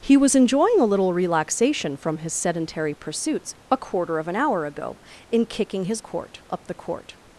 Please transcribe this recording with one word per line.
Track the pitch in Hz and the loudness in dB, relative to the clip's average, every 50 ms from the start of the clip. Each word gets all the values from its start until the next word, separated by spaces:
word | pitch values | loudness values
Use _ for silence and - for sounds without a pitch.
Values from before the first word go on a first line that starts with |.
| - | 6
He | - 277 | 6 6
was | 277 277 269 - | 6 6 6 6
enjoying | 269 254 226 262 277 330 440 494 392 | 6 6 6 4 4 4 4 4 4
a | 254 | 4
little | 208 202 196 190 185 175 | 4 4 2 2 2 2
relaxation | 175 185 175 170 156 156 - - - 233 277 294 - - 160 139 | 0 0 2 2 0 0 -2 0 2 2 2 2 -2 -4 -6 -6
from | 143 - 165 156 | -4 -4 -6 -4
his | 156 160 160 - | -4 -6 -6 -6
sedentary | - - 180 165 170 160 160 - 165 156 151 147 | -2 -2 -2 -2 -2 -4 -6 -4 -4 -4 -4 -6
pursuits | - - 214 - - - 320 294 185 - - - - - - | -8 -10 -10 -8 -6 -4 -4 -4 -4 -6 -10 -16 -16 -2 -2
a | 262 | -2
quarter | - - - - 185 170 156 165 | -2 -2 -6 -4 -4 -2 -2 -4
of | 160 160 | -4 -4
an | 170 175 | -4 -2
hour | 214 285 311 226 175 151 | -2 0 0 0 -2 -4
ago, | 147 147 - - 60 - - - - - - - - | -6 -8 -8 -10 -10 -12 -14 -18 -20 -20 -20 -8 -2
in | - 226 233 | 0 0 0
kicking | - - - 202 - - 190 185 | 0 -2 -6 -6 -4 -4 -6 -4
his | 170 226 | -4 -6
court | 214 - - - - - - - - - - | -6 -8 -8 -8 -8 -8 -10 -18 -20 -10 -10
up | - - - - | -10 -10 -10 -14
the | |
court. | 180 - - - - - - - - - - - - | -14 -12 -8 -10 -10 -10 -10 -18 -20 -20 -20 -20 -20